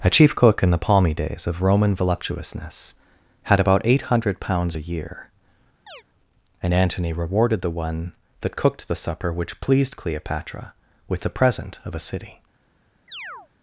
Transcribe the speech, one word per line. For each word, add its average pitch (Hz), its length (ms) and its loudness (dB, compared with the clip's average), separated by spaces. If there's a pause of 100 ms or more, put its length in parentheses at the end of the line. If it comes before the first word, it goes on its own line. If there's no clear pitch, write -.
A 95 60 4
chief 147 260 6
cook - 280 6
in 90 80 4
the 87 80 2
palmy 95 340 4
days 78 320 -4
of 85 160 -4
Roman 101 320 4
voluptuousness 85 1000 -4 (480)
had 98 160 4
about 95 260 4
eight 131 180 2
hundred 110 360 0
pounds 87 360 -2
a 80 60 -4
year, 82 480 -8 (1300)
and 87 140 0
Antony 90 380 2
rewarded 92 500 0
the 87 80 -2
one 82 440 -4 (260)
that - 160 -6
cooked - 320 -2
the 85 80 -2
supper 85 360 -4
which 85 280 -6
pleased 135 360 0
Cleopatra, - 760 -8 (360)
with 90 120 -4
the - 100 -4
present 117 540 0
of 92 100 -8
a 85 60 -6
city. - 400 -6 (1200)